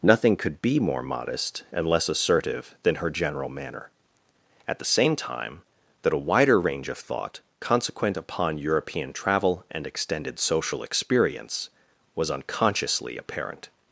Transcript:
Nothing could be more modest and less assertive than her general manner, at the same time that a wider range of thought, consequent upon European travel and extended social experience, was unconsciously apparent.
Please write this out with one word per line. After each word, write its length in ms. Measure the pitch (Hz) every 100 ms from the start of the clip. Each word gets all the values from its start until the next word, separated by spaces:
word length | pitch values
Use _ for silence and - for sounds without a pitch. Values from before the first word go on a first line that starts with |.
Nothing 320 | 117 113 120
could 260 | 101 - 73
be 180 | 117 143
more 240 | 92 65
modest 600 | 65 62 60 64 - - -
and 140 | -
less 240 | 82 82 -
assertive 640 | - - 85 - 62 - _
than 120 | -
her 140 | 160 165
general 380 | - 156 143 131
manner, 420 | 139 135 120 - _ _ _ _ _ _ _ -
at 120 | -
the 60 |
same 300 | - - 143
time 480 | 156 - 60 57 80 _ _ _ _
that 100 | -
a 40 | 76
wider 420 | 71 104 139 107
range 280 | 85 69 67
of 100 | 65
thought, 440 | - 57 50 - _ _
consequent 580 | - 123 - - 107 92
upon 440 | - - 85 76
European 520 | 73 78 - 85 67
travel 520 | 71 - 98 95 90 _
and 160 | 80 69
extended 500 | - - 78 69 62
social 460 | - 80 - -
experience, 880 | 58 - - 123 85 57 57 - - _ _ _ _ -
was 140 | 78
unconsciously 880 | 69 - - 113 98 - - 62 60
apparent. 520 | - - - - - _ _